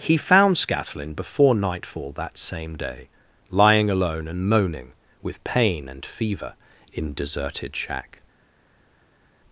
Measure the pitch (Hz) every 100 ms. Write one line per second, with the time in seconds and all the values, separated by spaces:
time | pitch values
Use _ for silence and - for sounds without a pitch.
0 | - 165 - 190 202 180 - 73 - 78
1 | 76 78 90 - 139 113 98 90 - 85
2 | 69 71 82 - - 85 80 78 67 64
3 | 64 _ _ _ _ 92 107 107 104 95
4 | 90 80 78 90 95 110 95 73 64 _
5 | _ _ - - - 123 110 82 67 67
6 | - - 110 95 64 - _ _ - -
7 | 78 71 71 73 71 - 64 - - 67
8 | - - _ _ _ _ _ _ _ _
9 | _ _ _ _ _